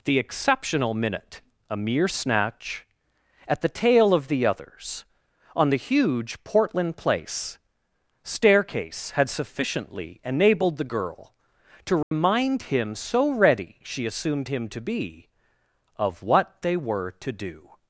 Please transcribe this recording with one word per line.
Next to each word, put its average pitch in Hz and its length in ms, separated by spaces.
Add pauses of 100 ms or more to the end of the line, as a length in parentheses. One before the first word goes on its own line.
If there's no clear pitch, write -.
The 139 160
exceptional 131 760
minute, 110 460 (280)
a 107 80
mere 120 300
snatch, - 800 (600)
at - 140
the 165 80
tail 226 460
of 139 140
the 127 180
others, - 580 (500)
on 151 140
the 139 80
huge 139 680
Portland 180 520
Place - 600 (680)
staircase 196 880
had 139 160
sufficiently 98 960
enabled 165 540
the 139 80
girl 107 500 (520)
to 185 100
remind 202 680
him 110 300
so 277 380
ready 143 500
she - 240
assumed 139 440
him 123 200
to 113 140
be 117 460 (680)
of 98 260
what 139 380
they 175 160
were 104 360
to - 200
do. 90 380 (200)